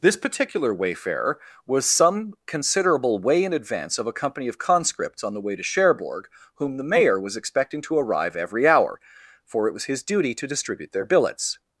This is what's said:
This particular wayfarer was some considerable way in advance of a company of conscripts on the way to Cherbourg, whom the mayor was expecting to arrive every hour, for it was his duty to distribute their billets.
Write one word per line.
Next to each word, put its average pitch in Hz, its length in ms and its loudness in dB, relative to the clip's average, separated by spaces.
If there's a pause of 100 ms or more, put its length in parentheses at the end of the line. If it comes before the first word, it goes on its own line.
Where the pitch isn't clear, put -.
This 220 160 4
particular 180 560 -2
wayfarer 90 640 -2 (280)
was 131 180 0
some 202 480 2 (140)
considerable 143 720 2
way 143 240 2
in 190 100 -2
advance 107 460 -4
of 110 80 -4
a 113 60 -6
company 139 340 -6
of 117 100 -6
conscripts - 680 0
on 104 120 -6
the 104 60 -6
way 101 140 -4
to 92 80 -10
Cherbourg, 101 640 0 (280)
whom 139 220 -6
the 135 60 -8
mayor 156 360 4
was 101 180 -6
expecting 135 460 -4
to 160 140 -2
arrive 87 380 0
every 98 320 0
hour, 147 320 4 (460)
for 110 220 0
it 92 60 0
was 101 120 -10
his 135 160 -4
duty 180 340 0
to 147 120 -8
distribute - 440 -6
their 120 140 -2
billets. - 540 0 (220)